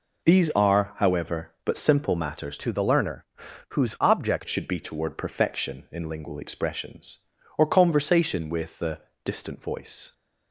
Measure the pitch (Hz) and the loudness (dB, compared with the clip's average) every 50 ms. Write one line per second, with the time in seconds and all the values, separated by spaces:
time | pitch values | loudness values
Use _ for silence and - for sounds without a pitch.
0 | _ _ _ _ _ 165 180 190 175 156 - 101 104 101 98 104 101 - - - | _ _ _ _ _ 4 6 6 4 2 2 4 4 4 4 4 2 0 -2 2
1 | 104 95 90 87 85 - 85 80 85 - _ _ _ - - - - - 143 143 | 2 2 4 2 0 -2 -4 -6 -6 -10 _ _ _ -2 2 4 4 4 4 4
2 | 143 - 90 85 82 73 69 - - 73 - - - 123 101 101 98 110 139 143 | 2 0 -2 -2 -2 -6 -6 -8 -8 -10 -8 -6 -6 -4 -2 -2 0 2 2 0
3 | 110 82 71 - _ _ _ - - - - - - _ - 147 131 110 - - | 0 -2 -6 -10 _ _ _ -20 -20 -18 -18 -20 -20 _ -2 0 0 0 0 0
4 | 131 165 220 196 120 104 90 - - - - 101 80 - 90 82 - - 80 76 | 2 2 2 2 2 -2 -2 -2 -2 -2 -2 -2 -2 -4 -6 -4 -4 -6 -4 -4
5 | 80 78 73 - - - - - 113 - - - - - 69 67 69 _ - 85 | -4 -4 -4 -6 -8 -8 0 0 0 0 0 -4 -4 -4 -6 -12 -14 _ -10 -8
6 | 85 78 80 78 76 73 76 73 - - - - 82 80 76 - - - - 58 | -6 -6 -6 -8 -8 -10 -10 -8 -6 -6 -4 -2 -4 -4 -4 -6 -12 -12 -14 -12
7 | - - - - _ _ _ _ _ _ _ - 156 151 - 185 180 175 151 147 | -12 -12 -12 -12 _ _ _ _ _ _ _ 0 0 4 6 4 4 6 4 2
8 | - - 180 170 165 - - 87 80 78 82 82 80 80 - - 87 82 78 - | 4 4 4 4 2 2 -2 -2 -4 -4 -4 -4 -4 -6 -6 -6 -4 -4 -4 -6
9 | _ _ _ _ _ 117 - - - - 73 - - 82 73 - - - - - | _ _ _ _ _ -2 -2 -2 -4 -4 -8 -8 -6 -6 -6 -6 -6 -6 -6 -6
10 | - - _ _ _ _ _ _ _ _ | -6 -10 _ _ _ _ _ _ _ _